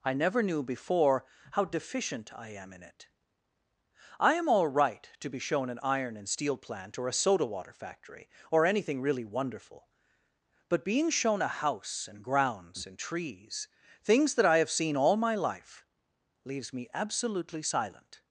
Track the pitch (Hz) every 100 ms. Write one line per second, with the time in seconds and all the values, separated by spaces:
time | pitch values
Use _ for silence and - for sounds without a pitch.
0 | 135 135 170 233 208 156 131 123 - 180
1 | 143 131 - _ - - 190 165 - 262
2 | - 127 107 - 113 101 95 90 87 _
3 | - _ _ _ _ _ _ _ _ _
4 | - - 233 330 330 214 160 135 139 101
5 | - - 143 131 - 147 127 120 135 135
6 | 127 107 101 - 143 131 - 104 95 120
7 | 123 - 190 190 127 98 - - 104 -
8 | - - - - - 160 165 208 165 139
9 | 135 131 110 110 135 104 - - _ _
10 | _ _ _ _ _ _ _ 175 190 247
11 | 330 - 233 202 151 - 151 110 - -
12 | - 104 107 139 135 101 85 - 95 95
13 | - 170 160 92 107 - - _ _ -
14 | - 240 294 - 190 165 156 - 160 143
15 | 143 214 226 214 143 92 - - _ _
16 | _ _ _ _ 127 139 117 127 120 147
17 | 208 - 240 196 165 160 156 143 107 -
18 | _ - _